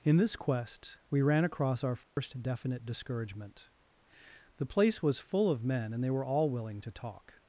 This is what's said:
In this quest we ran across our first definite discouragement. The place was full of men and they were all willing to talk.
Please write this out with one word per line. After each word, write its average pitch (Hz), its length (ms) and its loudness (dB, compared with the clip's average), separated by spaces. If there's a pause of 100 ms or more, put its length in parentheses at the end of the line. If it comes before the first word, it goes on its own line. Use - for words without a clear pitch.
In 151 140 8
this 214 180 4
quest - 600 -4 (140)
we 139 100 2
ran 151 220 4
across 135 400 0
our 127 120 0
first - 460 -8
definite 123 460 -4
discouragement. 107 800 -8 (880)
The 143 80 -2
place 214 380 2
was 147 160 2
full 196 320 0
of 117 120 -2
men 120 300 -2
and 123 100 -2
they 127 60 0
were 131 160 0
all 143 240 2
willing 110 320 -6
to 110 120 -12
talk. - 420 -14 (160)